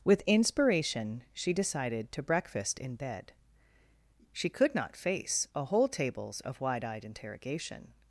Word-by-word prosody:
With 200 +1 +6
inspiration 180 - +4
she 180 - 0
decided 130 - -1
to 150 - -6
breakfast 165 - 0
in 130 -1 -8
bed. 125 -1 -8 1.0
She 175 - -1
could 275 - +3
not - - -2
face 180 0 0
a 145 - -3
whole 220 - +5
tables 120 - -4
of 130 0 -9
wide 130 -3 -1
eyed 110 -2 -7
interrogation. 110 +8 -9
135 Hz, 140 wpm, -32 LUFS, 115-185 Hz, 1.0 s, With